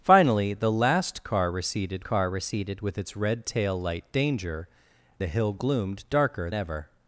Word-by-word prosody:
Finally 115 - +7
the 110 +2 +1
last 155 +12 +2
car 90 -5 +1
receded 95 +1 -3
car 95 -4 +1
receded 100 +2 -4
with 100 0 -4
its 100 0 -7
red 110 +3 -1
tail 100 -6 0
light 85 -1 -4
Danger 105 - -1 0.5
the 95 - -2
hill 110 +3 0
gloomed 100 -4 -2
darker 140 -12 +1
ever. 80 -7 -5
100 Hz, 155 wpm, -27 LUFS, 95-115 Hz, 0.5 s, Finally